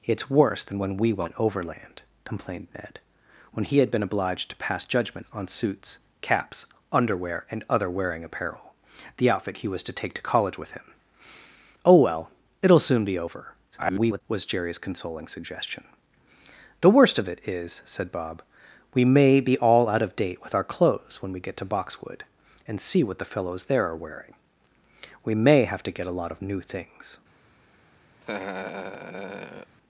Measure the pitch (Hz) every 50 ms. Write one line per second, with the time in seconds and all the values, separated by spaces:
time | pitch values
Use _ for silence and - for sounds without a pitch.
0 | _ - 113 - - - 135 147 143 110 98 - - - 101 101 101 98 98 95
1 | 113 117 107 92 87 85 - - 113 110 98 98 85 82 - - - - - -
2 | - _ _ _ _ - 117 101 - - 90 85 - _ - - 104 - _ -
3 | _ _ _ _ _ _ _ - - _ - 110 104 - 143 143 131 107 - 107
4 | 104 95 107 101 92 92 92 - - _ - _ - - 101 90 - - - 123
5 | 117 - - 98 - _ - 110 98 - - - - 104 95 - - - - -
6 | _ _ _ _ - - 123 92 - - - - - _ _ _ _ _ - 135
7 | 123 110 101 90 90 87 85 85 - - 113 110 - - 127 113 101 90 90 95
8 | 92 90 82 82 82 80 - - 90 85 - - - - _ _ _ _ - -
9 | - - _ - 123 120 104 92 - 101 92 - - 104 92 90 - - - -
10 | - 90 - - - - - 117 104 92 - - 78 - - - - _ _ _
11 | _ _ _ _ - - - - - - - - - - _ _ _ 175 185 165
12 | 127 87 82 80 85 - _ _ _ _ _ _ - 180 180 151 - - 131 117
13 | 104 101 95 87 85 85 - - - - - _ _ _ - - - 92 92 98
14 | 113 117 101 98 _ _ 110 98 - - - 92 87 85 85 - - 98 87 -
15 | - 87 82 78 80 - - 90 82 - - - - - - - _ _ _ _
16 | _ _ _ _ _ _ _ _ _ - - - - - _ _ - 180 214 277
17 | 262 - - - 101 90 87 - - - 92 87 85 85 - - - - - -
18 | 95 87 - 87 82 80 80 82 - _ _ _ - - - _ _ _ - 131
19 | 123 127 131 143 143 135 135 139 123 127 127 - 120 113 117 117 120 110 104 113
20 | 113 92 - - 107 90 90 - - - - 101 95 - - - 180 151 107 -
21 | - - - - - 95 92 92 - - - - - 95 104 98 - - - -
22 | - - - _ - _ _ _ _ _ _ _ _ - 107 98 - - - 190
23 | 139 101 92 - - - - 107 92 90 90 92 - - 139 123 101 85 82 80
24 | 82 78 78 - - - - _ _ _ _ _ _ _ _ _ _ _ _ _
25 | - - - _ _ 117 110 107 110 139 151 139 113 92 101 92 - 98 87 -
26 | 87 90 90 90 85 85 85 - 98 98 101 92 87 - - 92 82 _ _ _
27 | - - - - _ _ _ _ _ _ _ _ _ _ _ _ _ _ _ _
28 | _ _ _ _ _ - 107 101 95 98 95 92 98 101 82 98 92 95 95 -
29 | - 95 - 92 101 92 98 101 98 - - - - _ _ _ _